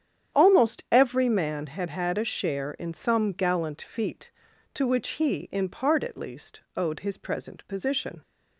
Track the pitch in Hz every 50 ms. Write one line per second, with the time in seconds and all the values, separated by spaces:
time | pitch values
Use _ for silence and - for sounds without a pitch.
0 | _ _ _ _ _ _ _ - 320 403 403 330 233 220 - - - _ - 254
1 | 277 240 - 254 254 247 226 196 160 151 151 147 151 131 143 190 180 156 143 180
2 | 180 175 180 208 226 - - - - 170 143 139 135 143 - - 170 170 165 -
3 | - 240 233 226 220 208 180 - 190 180 180 175 165 156 147 - - - - -
4 | 220 175 - _ - - _ _ _ _ _ _ _ _ _ - 277 247 254 247
5 | - - - - 320 294 202 143 - - - 196 196 185 185 - - 277 320 285
6 | - - - - 139 127 123 143 - - - - _ _ _ 180 185 160 156 151
7 | - 202 190 - - - 165 - - - - - _ - 196 190 - 262 285 -
8 | - - - 151 _ _ _ _ _ _ _